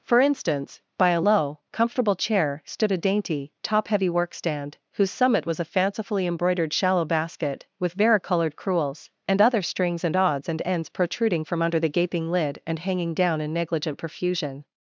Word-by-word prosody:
For 240 - +5
instance, 175 - 0 0.2
by 185 -1 +5
a 170 -1 +2
low, 165 -6 +2
comfortable 230 -2 +1
chair 160 -8 0
stood 215 -2 -1
a 190 - +2
dainty, 170 -7 -1
top 215 0 +1
heavy 195 -4 +2
workstand, 165 -4 -2 0.2
whose 195 -2 +1
summit 255 -1 +2
was 165 -1 -3
a 170 - -1
fancifully 195 +2 -1
embroidered 175 -2 0
shallow 185 -3 +3
basket, 160 -3 -2
with 180 -2 -2
varicolored 185 -7 +2
crewels, 160 -7 -2 0.2
and 195 +1 +2
other 225 -2 +5
strings 175 -1 -1
and 170 +1 +1
odds 160 -6 +1
and 160 0 -2
ends 175 -2 -2
protruding 180 -2 0
from 165 +1 -2
under 165 0 +2
the 160 0 +1
gaping 170 +1 -1
lid 160 -6 -1
and 165 0 -3
hanging 180 -2 -2
down 165 -2 +1
in 155 +1 -4
negligent 160 -3 -2
profusion. 165 -4 -4
175 Hz, 175 wpm, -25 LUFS, 160-195 Hz, 0.2 s, For